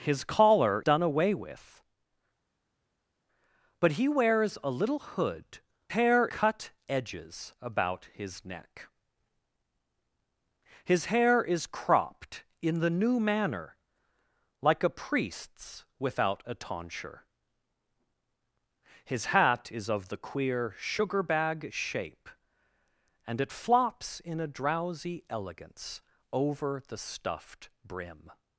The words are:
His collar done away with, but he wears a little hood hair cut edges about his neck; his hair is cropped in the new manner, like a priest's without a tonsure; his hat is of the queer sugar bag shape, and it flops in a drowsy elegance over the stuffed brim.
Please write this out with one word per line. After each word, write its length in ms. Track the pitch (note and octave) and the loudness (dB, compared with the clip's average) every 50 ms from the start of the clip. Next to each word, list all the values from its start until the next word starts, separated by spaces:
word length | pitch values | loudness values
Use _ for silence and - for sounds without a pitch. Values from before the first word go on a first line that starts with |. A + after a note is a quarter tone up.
His 220 | - D3+ C#3+ C3 - | 0 -2 -2 -2 -4
collar 580 | - - - A3 G#3+ A3 F#3 B2+ G#2 G2 G#2 | -2 6 6 8 8 8 8 6 4 4 4
done 220 | - D3+ D3 D#3 | 4 4 4 6
away 320 | F3 E3 C#3 D3+ E3 G3+ G3+ | 4 2 2 2 2 2 0
with, 480 | B2+ E2+ D2+ C#2+ - - - - - _ _ _ _ _ _ _ _ _ _ _ _ _ _ _ _ _ _ _ _ _ _ _ _ _ _ _ _ _ _ _ _ _ _ _ _ _ _ _ _ | -2 -6 -10 -14 -16 -18 -20 -20 -20 _ _ _ _ _ _ _ _ _ _ _ _ _ _ _ _ _ _ _ _ _ _ _ _ _ _ _ _ _ _ _ _ _ _ _ _ _ _ _ _
but 140 | F3 E3+ D3 | 2 2 4
he 160 | E3 B3 C#4+ | 2 0 2
wears 480 | D4 C#4+ A#3+ A3+ A3+ A3 A3 G3+ - - - | 2 4 4 4 4 4 2 -2 -4 -4 -4
a 60 | C#3 | -4
little 280 | B2+ B2+ F#3 A#3+ D4 C#4+ | -2 0 0 -2 -2 -4
hood 600 | - - - - D#3+ G#2 E2+ D#2+ - _ - - _ _ _ _ _ _ | -6 -8 -2 -2 -2 -2 -2 -6 -14 _ -20 -20 _ _ _ _ _ _
hair 380 | - G#3+ A#3+ A#3+ A#3+ B3 A#3 - | 0 2 4 4 4 4 4 2
cut 400 | - - - G#3+ A3 - - - _ _ _ | 0 0 0 0 0 -2 -14 -18 _ _ _
edges 680 | - C#3 C3+ A#2+ - - E2 D2+ D#2+ F2 - - - - _ | -4 -4 -4 -4 -4 -12 -12 -12 -14 -16 -16 -16 -16 -16 _
about 480 | - B2 G#2 - F#2 F2+ F#2 - - - _ | -12 -4 -2 0 0 0 -2 -6 -10 -20 _
his 320 | - G#2 F#2+ E2+ - - | -10 -8 -8 -8 -12 -12
neck; 420 | F#2 F2+ E2 - _ _ - - - _ _ _ _ _ _ _ _ _ _ _ _ _ _ _ _ _ _ _ _ _ _ _ _ _ _ _ _ _ _ _ _ _ _ _ _ - - _ | -12 -12 -12 -12 _ _ -20 -20 -20 _ _ _ _ _ _ _ _ _ _ _ _ _ _ _ _ _ _ _ _ _ _ _ _ _ _ _ _ _ _ _ _ _ _ _ _ -20 -16 _
his 220 | - F3+ F3 - | 0 0 2 2
hair 380 | - G3+ A#3+ A#3 A#3+ A#3+ A#3+ - | 0 2 4 6 6 6 4 2
is 220 | - F3+ E3 - | 0 -2 -2 -2
cropped 800 | - - - - - E3 A#2+ E2 - - _ - _ - - - _ _ _ | -8 -10 -6 4 6 6 6 6 0 -10 _ -18 _ -18 -18 -18 _ _ _
in 200 | - D#3+ E3 E3 | -2 0 0 2
the 80 | D#3+ E3+ | 0 2
new 300 | E3+ F3+ G#3 A#3+ B3+ A#3+ | 2 2 2 2 2 2
manner, 580 | G#3+ G#3 G#3 G#3+ G#3 E3+ A2 F2 D#2+ - - _ _ _ _ _ _ _ _ _ _ _ _ _ _ _ _ _ | 2 0 0 0 0 -2 -2 -6 -8 -12 -18 _ _ _ _ _ _ _ _ _ _ _ _ _ _ _ _ _
like 220 | - D3 D#3+ - - | 2 2 4 4 2
a 80 | E3+ | 0
priest's 920 | - - - - D4 C4+ A#2+ F#2 - - - - _ - - - - - - _ _ | 0 -2 -4 -2 0 0 0 -2 -6 -12 -16 -18 _ -20 -18 -18 -18 -20 -20 _ _
without 460 | _ C3 C3 - - A2+ G2 G2 - - | _ -4 -2 0 2 0 0 0 -2 -6
a 80 | - B2 | -10 -10
tonsure; 720 | - - - G2+ E2+ E2+ E2+ - - - D2 - - _ _ _ _ _ _ _ _ _ _ _ _ _ _ _ _ _ _ _ _ _ _ _ _ _ _ _ _ _ _ _ _ _ _ - - _ | -10 -8 -8 -8 -8 -8 -10 -12 -12 -12 -12 -16 -16 _ _ _ _ _ _ _ _ _ _ _ _ _ _ _ _ _ _ _ _ _ _ _ _ _ _ _ _ _ _ _ _ _ _ -20 -20 _
his 220 | - C3+ A#2 - - - | -6 -6 -4 -2 2 4
hat 380 | G3 F3 C3 B2 - - - | 6 6 6 4 2 -4 -10
is 180 | A2 A#2 G2+ A2 | -10 -8 -2 -2
of 200 | G#2+ G2+ F#2+ - | -2 -2 -2 -8
the 80 | G#2+ | -12
queer 580 | - - - - C#3+ C3+ C3 B2+ B2 A#2+ A2 G2 | -10 -10 -6 -4 -2 -2 0 0 -2 -4 -4 -6
sugar 460 | - - - - - G#3+ G3 - G3 F#3 | -10 -8 -6 -2 -2 -2 0 0 -2 0
bag 460 | D#3 D#3+ D#3 D#3+ D#3+ D#3+ D#3 D#3 G#2 - | 0 0 0 0 -2 -4 -6 -10 -10 -8
shape, 560 | - - - - B2 F#2+ D#2 - _ _ - - _ _ _ _ _ _ _ _ _ _ _ _ _ _ _ _ _ _ | -8 -6 -4 -4 -4 -6 -6 -12 _ _ -20 -20 _ _ _ _ _ _ _ _ _ _ _ _ _ _ _ _ _ _
and 160 | - A#2 A#2 | -6 -2 -2
it 100 | C3+ - | -2 -4
flops 680 | - - - - A#3+ B3 B3+ A3+ - _ - - - - | -4 -10 2 4 4 4 4 2 -2 _ -14 -12 -12 -12
in 200 | - E3+ E3 D#3+ | -8 -6 -4 -4
a 60 | E3 | -4
drowsy 760 | D3+ C#3 - C3 C#3+ D#3+ E3 E3+ F3+ F3 C#3+ - F3 F3 D#3+ _ - | -6 -6 -2 0 0 0 0 -2 -4 -6 -6 -8 -8 -8 -8 _ -8
elegance 720 | A#2 A2 G2 F#2 F2 - E2 D#2+ - - - - - - _ _ _ _ _ _ | -6 -6 -6 -8 -10 -12 -18 -18 -16 -16 -14 -14 -14 -14 _ _ _ _ _ _
over 520 | - B2+ C#3+ D3 C#3+ C#3 D3+ C#3 C#3 C3+ - - | -2 0 0 0 -2 -2 -4 -4 -4 -6 -8 -12
the 80 | A2+ | -12
stuffed 720 | G#2 - - - - - F#2+ E2 D2+ - - - _ - - _ _ _ | -12 -10 -14 -14 -6 -4 -6 -6 -6 -10 -20 -20 _ -20 -20 _ _ _
brim. 460 | G2 F2+ F2+ F2 F2 E2 D2+ D2+ E2 - _ _ _ _ | -10 -10 -10 -8 -10 -14 -18 -20 -20 -20 _ _ _ _